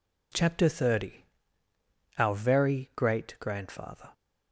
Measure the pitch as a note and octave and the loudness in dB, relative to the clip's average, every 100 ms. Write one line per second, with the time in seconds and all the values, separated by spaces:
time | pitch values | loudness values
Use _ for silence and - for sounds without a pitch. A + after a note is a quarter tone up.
0 | _ _ _ - E3+ - E3 - B2 A2 | _ _ _ 0 0 4 2 4 0 2
1 | G2 - _ _ _ _ _ _ _ _ | -2 -12 _ _ _ _ _ _ _ _
2 | _ - A2 G2+ A2+ C3+ C#3 C3+ C3 - | _ 0 0 2 2 4 2 0 -6 -2
3 | A#2+ A2+ - - - G2+ F#2+ - - - | 0 0 -6 -10 -8 -8 -10 -12 -14 -16
4 | - _ _ _ _ | -20 _ _ _ _